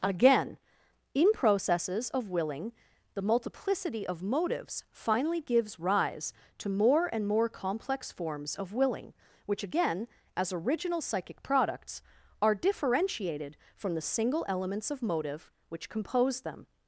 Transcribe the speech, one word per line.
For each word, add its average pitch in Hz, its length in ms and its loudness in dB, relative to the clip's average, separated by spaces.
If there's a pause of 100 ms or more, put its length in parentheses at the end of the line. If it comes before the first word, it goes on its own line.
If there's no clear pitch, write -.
Again: 196 540 4 (560)
''In 339 180 6
processes 202 760 2
of 214 180 -2
willing 165 460 -2 (400)
the 190 80 -4
multiplicity 226 880 -2
of 170 160 -4
motives 202 640 -2
finally 294 520 0
gives 233 380 0
rise 165 540 0 (240)
to - 120 -6
more 240 440 4
and 214 140 -2
more 220 200 2
complex 220 640 -4
forms 151 440 -6
of 185 180 -6
willing, 208 400 0 (320)
which 202 180 -2
again, 202 440 0 (280)
as 190 160 -2
original 302 500 0
psychic - 420 -6
products, 214 580 0 (400)
are 214 140 6
differentiated 220 1000 0 (180)
from 180 200 -2
the 160 60 -2
single 254 460 0
elements 190 420 -4
of 277 140 -4
motive 156 480 -2 (160)
which - 220 -10
compose 247 500 0
them." 151 280 -10 (220)